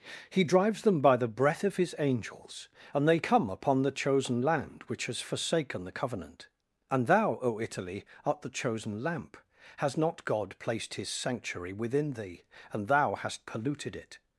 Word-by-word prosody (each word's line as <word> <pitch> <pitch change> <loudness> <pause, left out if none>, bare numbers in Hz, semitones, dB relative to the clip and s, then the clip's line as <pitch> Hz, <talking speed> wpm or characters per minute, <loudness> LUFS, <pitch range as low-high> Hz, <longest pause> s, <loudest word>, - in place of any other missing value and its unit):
He 190 - +4
drives 185 +4 +4
them 195 -9 +4
by 135 -3 +8
the 125 0 0
breath 140 - +2
of 200 -2 +1
his 180 -3 0
angels, 130 -8 -3 0.2
and 145 +2 +3
they 165 0 +7
come 240 +4 +3
upon 135 -2 +1
the 140 0 +2
chosen 135 -3 +1
land 160 -3 0
which - - -5
has - - -4
forsaken 155 - -1
the 90 - -11
covenant. - - -7 0.4
And 130 -3 +1
thou, 200 +3 +5
O 120 -3 -1
Italy, 100 -3 -7 0.2
art 145 0 -1
the 140 - -9
chosen 110 -4 -4
lamp; 170 +3 -5 0.4
has 145 -2 -1
not 160 +1 0
God 100 -3 -2
placed - - -4
his - - -6
sanctuary 90 +1 -4
within 130 +8 -1
thee, 100 -8 -11 0.3
and 105 -2 -5
thou 145 +1 +4
hast - - -7
polluted 140 +5 -5
it? - - -15
135 Hz, 175 wpm, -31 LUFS, 115-160 Hz, 0.4 s, by